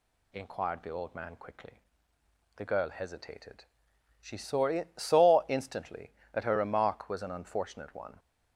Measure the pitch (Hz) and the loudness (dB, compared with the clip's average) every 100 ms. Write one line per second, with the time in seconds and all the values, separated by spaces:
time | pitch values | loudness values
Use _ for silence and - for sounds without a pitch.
0 | _ _ _ 98 95 - 90 85 82 85 | _ _ _ -14 -10 -4 -2 -2 -6 -8
1 | 85 87 82 85 - - - - _ _ | -8 -10 -12 -12 -18 -18 -20 -20 _ _
2 | _ _ _ _ _ - 104 101 85 - | _ _ _ _ _ -14 -2 0 0 -6
3 | 92 82 - - - - _ _ _ _ | -10 -10 -14 -16 -18 -20 _ _ _ _
4 | _ _ - 107 - 139 135 165 - - | _ _ -14 -14 -4 0 2 0 -6 -12
5 | - 156 175 160 - 135 - 107 85 87 | 4 8 10 8 4 -2 -2 -8 -8 -14
6 | - _ - 110 117 107 104 107 107 - | -16 _ -6 -4 2 0 2 2 2 0
7 | - 98 98 90 90 107 90 - 73 - | -8 -6 -6 -8 -6 -6 -6 -8 -14 -14
8 | - - _ _ _ | -16 -18 _ _ _